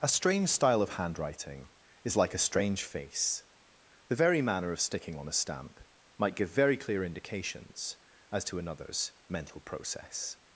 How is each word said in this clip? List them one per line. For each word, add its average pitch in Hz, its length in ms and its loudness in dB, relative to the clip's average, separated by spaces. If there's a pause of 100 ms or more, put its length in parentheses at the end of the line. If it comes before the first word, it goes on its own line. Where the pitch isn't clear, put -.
A 147 40 2
strange 185 420 4
style 123 320 6
of 98 140 0
handwriting 76 720 -4 (340)
is 104 140 0
like 92 160 6
a 92 60 -2
strange 98 440 2
face; - 600 -4 (640)
the 127 80 2
very 165 260 4
manner 95 300 2
of 82 100 -2
sticking - 340 -4
on 71 120 -8
a 80 40 -6
stamp - 480 -4 (380)
might 98 180 0
give 95 140 0
very 139 260 4
clear 104 280 -2
indications - 920 -8 (340)
as 101 140 0
to 95 120 -6
another's 82 540 -6 (180)
mental 78 320 -6
process." - 760 -8 (180)